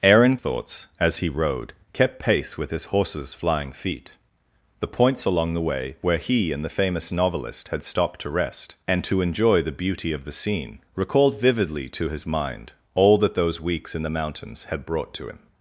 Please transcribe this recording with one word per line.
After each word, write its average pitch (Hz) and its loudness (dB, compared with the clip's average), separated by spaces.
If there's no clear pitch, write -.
Aaron 120 8
Thoughts, - -6
as 85 2
he 87 0
rode, 69 -2
kept - 0
pace 82 0
with 76 -6
his 80 -4
horse's 90 -2
flying 76 -2
feet. - -8
The - -4
points 127 2
along 82 0
the 85 -2
way, 67 -4
where 85 2
he 101 0
and 73 -4
the - -4
famous 90 0
novelist 85 -2
had 76 -4
stopped - -2
to - -8
rest, - -4
and 90 0
to 95 2
enjoy 90 4
the 78 -2
beauty 87 -4
of 69 -4
the 73 -8
scene, 71 -4
recalled 123 2
vividly 98 0
to 80 -4
his 76 -6
mind 69 -4
all 101 8
that - 2
those 85 0
weeks 82 -4
in 80 -4
the 78 -4
mountains 78 -6
had 73 -6
brought 80 -4
to 62 -12
him. - -14